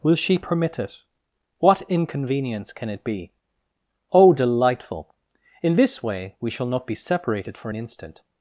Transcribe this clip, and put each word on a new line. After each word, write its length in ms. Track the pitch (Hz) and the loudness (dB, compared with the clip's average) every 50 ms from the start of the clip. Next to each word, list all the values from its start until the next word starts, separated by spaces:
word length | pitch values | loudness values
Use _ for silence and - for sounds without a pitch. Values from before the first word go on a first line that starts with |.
| - | 4
"Will 120 | 151 165 | 2 2
she 220 | 156 - - 185 | 2 2 0 0
permit 420 | 180 - - 175 170 165 156 - - | 0 0 -2 -2 -2 -2 -2 -4 -6
it?" 200 | 104 - - - _ _ _ _ _ _ _ _ _ _ _ _ | -8 -8 -10 -20 _ _ _ _ _ _ _ _ _ _ _ _
"What 220 | - 185 190 - - - | 4 4 4 4 0 -2
inconvenience 800 | 185 170 170 - - 147 139 123 135 139 135 127 113 104 98 - | 0 0 0 0 -4 -6 -2 -2 -2 -2 -2 -4 -6 -6 -8 -10
can 180 | - - 117 110 | -12 -10 -8 -8
it 140 | 104 - _ | -8 -6 _
be?" 280 | - 107 95 85 - _ _ _ _ _ _ _ _ _ _ _ _ _ _ _ _ - | -4 -4 -4 -6 -12 _ _ _ _ _ _ _ _ _ _ _ _ _ _ _ _ 6
"Oh, 200 | 180 196 190 165 | 8 8 8 8
delightful! 800 | 131 127 120 120 120 127 127 127 - - - - 80 - _ _ _ _ _ _ _ _ _ _ _ | 6 2 2 2 4 2 2 0 -2 -8 -12 -12 -12 -12 _ _ _ _ _ _ _ _ _ _ _
In 140 | - 165 170 | -2 0 4
this 260 | 185 269 262 - - | 4 2 2 0 -4
way 340 | - 113 101 92 92 92 _ _ | -4 -4 -4 -4 -8 -10 _ _
we 100 | 117 117 | -8 -8
shall 180 | - - 127 | -6 -4 -4
not 200 | 123 127 127 - | -2 -4 -4 -4
be 80 | - 110 | -6 -8
separated 640 | - - - 180 175 - - 110 101 92 - 104 | -8 -4 -4 -4 -2 -2 -2 -4 -4 -6 -10 -14
for 120 | - - | -12 -10
an 80 | 113 107 | -10 -8
instant." 460 | 110 117 110 - - - 82 80 - _ _ _ _ | -8 -8 -10 -12 -14 -16 -18 -18 -20 _ _ _ _